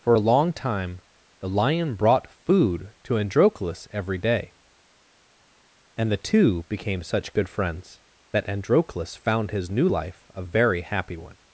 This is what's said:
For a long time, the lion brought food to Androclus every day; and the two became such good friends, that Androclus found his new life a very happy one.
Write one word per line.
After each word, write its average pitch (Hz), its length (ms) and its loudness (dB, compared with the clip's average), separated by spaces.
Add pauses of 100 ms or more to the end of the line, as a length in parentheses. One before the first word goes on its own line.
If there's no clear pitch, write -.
For 120 140 6
a 107 120 4
long 143 280 4
time, 92 480 -4 (400)
the 98 80 -6
lion 131 460 0
brought 107 360 2
food 98 600 0 (100)
to 123 120 -2
Androclus 104 760 0
every 95 260 -4
day; 110 360 -2 (1400)
and 113 120 0
the 104 140 -2
two 117 460 2
became 98 340 -4
such - 300 -4
good 101 160 0
friends, 90 520 -6 (300)
that 104 160 -2
Androclus 101 680 -2
found 110 340 -2
his 92 180 -4
new 123 200 0
life 87 480 -4
a 95 80 -10
very 92 400 0
happy 92 340 -6
one. 80 220 -16 (160)